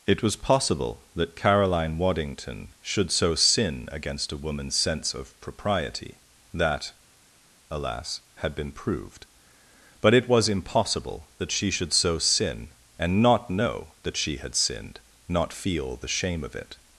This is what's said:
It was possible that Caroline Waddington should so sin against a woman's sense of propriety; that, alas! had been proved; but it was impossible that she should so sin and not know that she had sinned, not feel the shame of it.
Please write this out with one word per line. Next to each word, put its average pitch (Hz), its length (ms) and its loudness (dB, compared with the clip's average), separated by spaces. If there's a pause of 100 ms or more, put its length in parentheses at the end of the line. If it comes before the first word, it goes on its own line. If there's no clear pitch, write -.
It 101 160 2
was 107 120 2
possible 71 680 0 (120)
that 85 200 -2
Caroline 92 600 2
Waddington 76 720 -2 (120)
should 95 300 -2
so 82 240 2
sin 78 560 2
against 73 400 -6
a 76 60 -8
woman's 71 380 -6
sense - 380 -2
of 65 280 -12
propriety; - 760 -4 (340)
that, 80 420 0 (760)
alas! 67 520 -6 (160)
had 78 180 -4
been 73 160 -6
proved; 64 560 -6 (720)
but 110 140 8
it 117 120 6
was 117 220 6
impossible 95 880 -2
that 87 140 -4
she - 180 0
should 87 240 -2
so 85 240 2
sin 71 540 0 (260)
and 87 240 2
not 120 300 6
know 80 500 -2
that - 160 -6
she 73 200 -4
had 64 180 -10
sinned, - 440 -4 (300)
not 85 240 0
feel 69 460 -2
the - 100 -10
shame 87 340 -2
of - 140 -10
it. - 220 -12 (220)